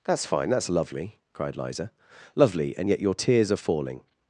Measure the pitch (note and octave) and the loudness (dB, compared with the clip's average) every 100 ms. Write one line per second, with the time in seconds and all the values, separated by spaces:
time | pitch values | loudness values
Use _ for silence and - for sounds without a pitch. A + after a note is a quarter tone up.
0 | - E3 - D2+ D2 B2 - E2+ D#2+ C2+ | 0 -2 0 -2 0 0 0 0 0 -6
1 | F#2 _ _ - C#2+ C#2 B1+ C2 F#2 _ | -10 _ _ -6 -6 -4 -8 -6 -10 _
2 | _ - - - C3+ F2 C#2+ - G2 F#2 | _ -20 -8 4 4 4 -4 -2 0 2
3 | G2 F#2 - A#2+ G#2 G2+ - D#2+ C2+ B1+ | 0 0 2 4 4 0 0 -2 -4 -10
4 | _ _ | _ _